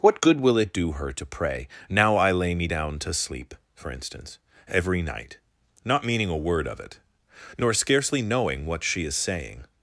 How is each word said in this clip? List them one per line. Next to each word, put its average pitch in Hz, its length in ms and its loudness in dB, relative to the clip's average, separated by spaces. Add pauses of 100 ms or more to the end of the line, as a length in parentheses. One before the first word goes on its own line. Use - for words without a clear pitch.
What 208 180 6
good 160 220 6
will 123 160 6
it 107 160 0
do 85 200 0
her 71 180 -6
to 67 160 -10
pray, 65 400 -4 (220)
'Now 107 260 4
I 95 160 4
lay 90 240 2
me 85 140 0
down 78 320 -4
to 82 160 -6
sleep' - 400 -6 (220)
for - 160 -10
instance, - 460 -12 (280)
every 92 360 0
night, 57 360 -8 (460)
not 127 220 0
meaning 113 220 0
a 78 160 -2
word 80 220 0
of 55 140 -8
it, - 180 -16 (600)
nor 117 120 2
scarcely 135 480 2
knowing 104 460 -2
what 82 160 -4
she - 220 -2
is 73 100 -4
saying 69 520 -6 (160)